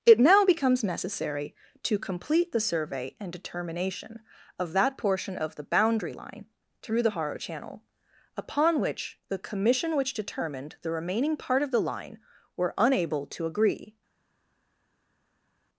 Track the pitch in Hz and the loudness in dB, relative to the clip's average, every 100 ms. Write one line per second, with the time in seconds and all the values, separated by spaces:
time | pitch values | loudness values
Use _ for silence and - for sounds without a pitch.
0 | - 214 262 403 381 330 262 254 190 170 | 10 8 10 8 6 4 2 2 0 -4
1 | - - 156 147 147 _ _ _ - 208 | -6 -4 -4 -4 -6 _ _ _ -4 -2
2 | - 180 - 320 339 - - 165 160 135 | -2 -6 0 0 2 -2 0 -2 -4 -6
3 | 127 _ 190 165 - 175 175 165 190 - | -8 _ -10 -10 -8 -6 -6 -4 -4 -4
4 | - 220 _ - - - 170 175 240 269 | -12 -16 _ -20 -20 -6 -2 2 2 0
5 | 202 185 - 185 156 - 147 175 220 226 | 0 0 -2 -4 -6 -6 0 2 4 2
6 | 165 - - - - _ _ _ - 226 | -2 -8 -12 -14 -16 _ _ _ -2 2
7 | 226 202 151 - - 156 - - _ _ | 2 0 -4 -6 -8 -10 -10 -14 _ _
8 | _ _ _ - - - 320 320 180 139 | _ _ _ -12 -4 2 2 4 0 -2
9 | - - _ 190 - 196 202 262 320 311 | -10 -14 _ -8 -4 0 2 2 0 0
10 | 262 - 196 - 160 135 147 - 165 165 | -2 -4 -8 -6 -6 -6 -10 -8 -4 -4
11 | 170 202 294 302 - 254 285 247 160 113 | -2 -2 -2 -2 -2 0 2 0 0 -4
12 | 78 - _ _ _ - 180 - 240 269 | -8 -16 _ _ _ -4 -4 2 2 2
13 | 165 147 143 - 165 160 214 156 - _ | 0 -4 -6 -6 -6 0 0 0 -10 _
14 | _ _ _ _ _ _ _ _ _ _ | _ _ _ _ _ _ _ _ _ _
15 | _ _ _ _ _ _ _ | _ _ _ _ _ _ _